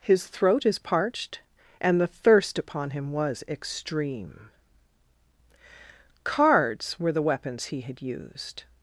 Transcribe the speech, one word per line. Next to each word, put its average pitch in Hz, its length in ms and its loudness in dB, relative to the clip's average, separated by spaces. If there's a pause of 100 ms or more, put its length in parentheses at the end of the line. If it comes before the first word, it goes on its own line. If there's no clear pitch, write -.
His 190 260 2
throat 202 380 2
is 214 140 2
parched, - 600 -4 (400)
and 175 200 2
the 175 60 2
thirst - 520 4
upon 143 320 -6
him 143 220 -6
was 147 360 -2
extreme. 131 1000 -8 (1700)
Cards 180 760 2
were 165 140 0
the 151 100 0
weapons 131 440 -2
he 139 140 -8
had 127 200 -12
used. - 640 -12 (180)